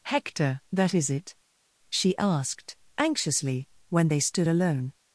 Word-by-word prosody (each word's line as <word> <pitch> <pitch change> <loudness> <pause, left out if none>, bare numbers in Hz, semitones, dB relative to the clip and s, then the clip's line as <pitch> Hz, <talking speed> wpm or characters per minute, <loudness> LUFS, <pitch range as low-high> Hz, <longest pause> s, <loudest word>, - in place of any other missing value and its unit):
"Hector, 150 - -1
that 190 -1 +2
is 165 -6 +2
it?" 140 +6 -5 0.5
she 185 -1 +2
asked, 165 -10 -1 0.2
anxiously, 145 - 0 0.2
when 170 -2 +3
they 150 -2 +2
stood 165 +4 +2
alone. 165 -6 +1
165 Hz, 130 wpm, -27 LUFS, 140-185 Hz, 0.5 s, when